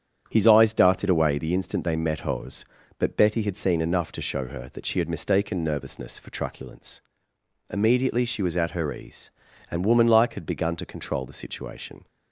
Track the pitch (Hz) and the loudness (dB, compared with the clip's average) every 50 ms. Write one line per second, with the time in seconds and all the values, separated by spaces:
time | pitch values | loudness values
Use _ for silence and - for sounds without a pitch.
0 | _ _ _ _ _ _ - 113 95 113 107 110 113 110 - - 101 92 92 - | _ _ _ _ _ _ 0 4 6 8 8 8 6 4 4 4 4 4 4 2
1 | - 92 90 80 80 76 71 71 78 80 87 95 90 - - 92 76 87 80 82 | 2 2 2 4 4 2 2 0 0 0 0 -2 -2 -2 -4 -2 -2 0 -2 0
2 | 82 82 78 - - 80 65 60 55 64 - - - _ _ _ _ _ - _ | 0 -2 -2 -2 -2 -4 -4 -4 -6 -8 -10 -10 -12 _ _ _ _ _ -4 _
3 | - - - - 107 107 - 117 104 104 90 - - 95 87 82 80 85 90 90 | -4 -2 4 4 4 4 4 0 -2 -2 -2 0 0 2 2 2 2 2 0 0
4 | 82 - - 80 76 - - 69 65 64 65 64 62 65 _ - - - - 92 | 0 -2 -6 -6 -4 -2 -2 -4 -4 -4 -6 -8 -10 -8 _ -8 -6 -2 0 0
5 | 82 78 82 - - - 98 101 101 - 101 90 82 78 76 71 69 65 - - | 0 0 -2 -6 0 2 2 2 2 0 -2 -2 0 0 -2 -2 -4 -8 -10 -10
6 | 62 58 - - - - - - 76 65 - - 67 62 57 57 - - - - | -10 -12 -12 -14 -12 -10 -6 -4 -4 -4 -6 -10 -12 -12 -12 -14 -12 -12 -12 -12
7 | _ _ _ _ _ _ _ _ _ _ _ _ _ _ - 101 104 113 123 123 | _ _ _ _ _ _ _ _ _ _ _ _ _ _ -2 2 4 4 4 4
8 | 131 - - 120 123 117 - - 95 90 80 87 85 82 - 87 80 73 64 55 | 2 0 0 0 0 0 -2 0 0 0 2 0 0 0 0 -2 -2 -2 -4 -6
9 | 57 57 - - - - _ _ _ _ _ - - _ 87 87 92 104 120 120 | -10 -12 -12 -12 -14 -14 _ _ _ _ _ -20 -12 _ -4 -2 0 2 2 4
10 | 117 117 113 110 117 123 - 101 82 - 85 - 85 82 85 82 - - - 85 | 4 6 6 6 4 2 -2 -8 -6 -6 -4 -2 -2 -2 -2 -4 -8 -10 -8 -8
11 | - - 82 67 65 64 67 - - - - - 69 60 55 - - - 50 50 | -4 -2 -2 -4 -4 -6 -8 -10 -8 -8 -8 -8 -8 -8 -8 -10 -12 -12 -12 -16
12 | - _ _ _ _ _ | -18 _ _ _ _ _